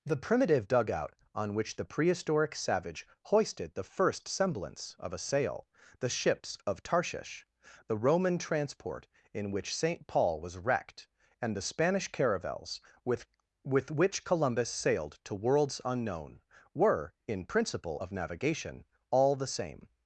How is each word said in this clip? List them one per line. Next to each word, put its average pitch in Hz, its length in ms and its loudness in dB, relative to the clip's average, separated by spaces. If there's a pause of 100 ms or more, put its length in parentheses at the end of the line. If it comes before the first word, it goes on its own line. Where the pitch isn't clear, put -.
The 151 140 0
primitive 180 500 4
dugout 104 460 2 (220)
on 104 180 -2
which 107 220 -2
the 101 100 -4
prehistoric 156 680 0
savage 90 520 -4 (180)
hoisted 196 500 2
the 95 80 -4
first - 440 -2
semblance 120 720 -2
of 90 160 -8
a 90 60 -8
sail, 123 480 -2 (320)
the 127 100 -2
ships - 560 -2
of 98 160 -2
Tarshish, - 640 -4 (400)
the 113 120 0
Roman 175 420 4
transport 147 680 -4 (240)
in 101 200 -4
which 98 240 -2
Saint 170 320 -2
Paul 87 340 2
was 90 160 -10
wrecked, 101 500 -2 (320)
and 113 160 0
the 98 120 -4
Spanish 185 440 0
caravels 95 720 -2 (240)
with 123 220 0 (360)
with 135 280 2
which 165 340 0
Columbus 127 460 2
sailed 90 520 0
to - 120 -6
worlds 135 500 2
unknown, 98 560 -4 (320)
were, 131 400 2 (140)
in 95 180 -2
principle 110 560 -2
of 90 140 -6
navigation, 87 760 -4 (240)
all 135 260 4
the 135 120 -4
same. 73 420 -8 (160)